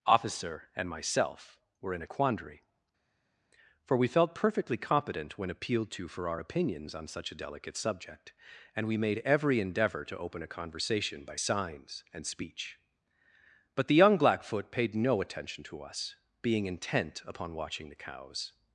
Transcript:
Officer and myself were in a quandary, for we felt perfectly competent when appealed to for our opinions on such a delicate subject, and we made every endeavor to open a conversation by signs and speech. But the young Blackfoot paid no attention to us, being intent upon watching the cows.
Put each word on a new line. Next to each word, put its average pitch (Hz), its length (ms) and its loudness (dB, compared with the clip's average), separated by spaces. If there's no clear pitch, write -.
Officer 95 680 2
and 92 140 -4
myself 78 680 -2
were 95 140 -4
in 87 80 -6
a 80 60 -10
quandary, 90 560 0
for 135 120 2
we 123 120 4
felt 170 260 4
perfectly 208 420 0
competent 98 600 -2
when 95 120 -2
appealed 113 420 -2
to 87 160 -8
for 87 200 -4
our 82 120 -2
opinions 82 560 -4
on 78 120 -10
such - 240 -8
a 80 60 -14
delicate 73 400 -10
subject, - 560 -6
and 110 120 -4
we 110 100 0
made 107 220 2
every 139 420 4
endeavor 95 440 0
to 98 120 -8
open 85 260 -8
a 78 40 -8
conversation 82 760 -4
by 76 120 -10
signs 82 720 -4
and 80 140 -10
speech. - 500 -10
But 135 100 0
the 151 80 6
young 196 220 10
Blackfoot 113 540 2
paid 117 220 0
no 110 280 4
attention 76 440 -8
to 76 180 -12
us, - 320 -10
being 110 240 2
intent 90 600 -2
upon 85 300 -8
watching 78 340 -8
the 71 60 -16
cows. 67 560 -12